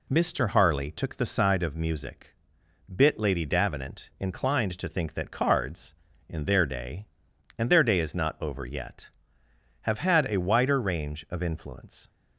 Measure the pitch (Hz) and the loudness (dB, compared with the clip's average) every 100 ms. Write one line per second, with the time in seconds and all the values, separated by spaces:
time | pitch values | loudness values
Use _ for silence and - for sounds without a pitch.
0 | _ 139 170 - 123 113 92 71 71 - | _ 0 2 0 2 6 6 4 -2 -4
1 | 131 - 117 - 101 95 85 76 80 78 | -6 -2 -2 2 2 2 0 0 0 -2
2 | 69 - - _ _ _ _ _ - 95 | -4 -12 -20 _ _ _ _ _ -16 2
3 | 143 - 107 87 76 87 98 73 67 - | 2 4 0 0 2 2 2 -2 -8 -10
4 | - _ 95 - 131 139 107 85 80 - | -18 _ -6 -2 -2 0 -2 -4 -4 -2
5 | 80 - 73 - 240 85 62 80 - _ | -2 -4 -8 -2 2 2 0 -10 -14 _
6 | _ _ - 80 76 98 76 64 62 85 | _ _ -8 -4 2 2 2 -2 -6 -10
7 | 107 _ _ _ _ - 117 170 120 95 | -12 _ _ _ _ -4 2 4 4 2
8 | 80 87 78 - 78 65 64 69 55 - | 0 -2 -4 -2 -6 -6 -8 -8 -8 -14
9 | - _ _ _ _ _ _ _ - 107 | -20 _ _ _ _ _ _ _ -4 -2
10 | 185 170 120 101 90 113 131 139 101 85 | 2 2 2 0 2 2 4 2 0 -2
11 | 73 78 - 87 87 80 - 65 - - | -2 -6 -6 -2 -2 -2 -6 -12 -14 -18
12 | - _ _ | -18 _ _